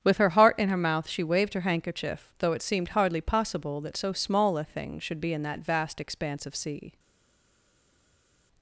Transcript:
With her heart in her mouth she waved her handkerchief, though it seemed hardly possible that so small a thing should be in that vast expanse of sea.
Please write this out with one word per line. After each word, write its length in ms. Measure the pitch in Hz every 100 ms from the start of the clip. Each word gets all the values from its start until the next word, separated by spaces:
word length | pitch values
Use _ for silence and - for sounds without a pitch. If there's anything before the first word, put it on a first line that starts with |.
With 140 | 196 190
her 120 | 202
heart 280 | 180 220 -
in 120 | 202
her 80 | 185
mouth 300 | 170 160 -
she 160 | -
waved 300 | 160 180 208
her 80 | 190
handkerchief, 640 | 180 165 170 165 151 147 - _
though 140 | 175
it 80 | 156
seemed 280 | - 196 175
hardly 300 | 214 190 165
possible 600 | - 220 214 170 147 147
that 160 | 151 -
so 160 | 196
small 440 | 185 - 202 208 160
a 60 |
thing 340 | 156 - 143 151
should 200 | - 160
be 140 | 165
in 80 | 156
that 240 | 147 151 165
vast 340 | 160 156 -
expanse 460 | 151 - 156 143 143
of 100 | -
sea. 380 | 160 143 - _ _ _ _ _ _ _ _ _ _ _ _ _ _ _ _ _